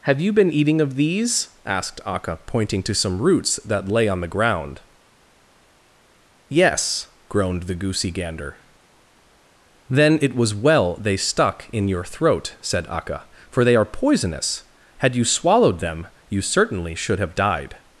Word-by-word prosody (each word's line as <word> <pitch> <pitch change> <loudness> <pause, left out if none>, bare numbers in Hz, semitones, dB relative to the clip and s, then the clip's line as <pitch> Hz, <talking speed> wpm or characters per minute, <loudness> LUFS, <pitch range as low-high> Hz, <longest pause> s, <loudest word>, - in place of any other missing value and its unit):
"Have 140 -1 +2
you 205 +6 0
been 210 -4 +5
eating 150 0 +2
of 140 -4 -1
these?" 215 - 0
asked - - -4
Akka, - - -6
pointing 105 -4 -2
to 110 +2 -3
some 95 -2 0
roots - - +3
that 100 -2 -3
lay 110 +2 +2
on 95 -3 -2
the 85 -1 -8
ground. 95 - -1 1.7
"Yes," - - +2 0.2
groaned 90 -4 -2
the 95 +1 -6
goosey 95 +2 -3
gander. 85 -2 -8 1.3
"Then 150 +3 +5
it 140 -3 0
was 115 -4 +1
well 105 - +3
they 105 -3 -2
stuck - - 0
in 105 -4 -2
your 90 -2 -2
throat," 90 - -1
said - - -3
Akka, - - -8 0.2
"for 125 - +2
they 120 0 +6
are 105 -2 +1
poisonous. 260 - 0 0.4
Had 130 -2 +2
you 120 - +2
swallowed - - +4
them, 85 +1 -6 0.2
you 100 -1 -2
certainly 85 -3 0
should - - -2
have - - -4
died." - - -1
105 Hz, 155 wpm, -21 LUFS, 95-140 Hz, 1.7 s, they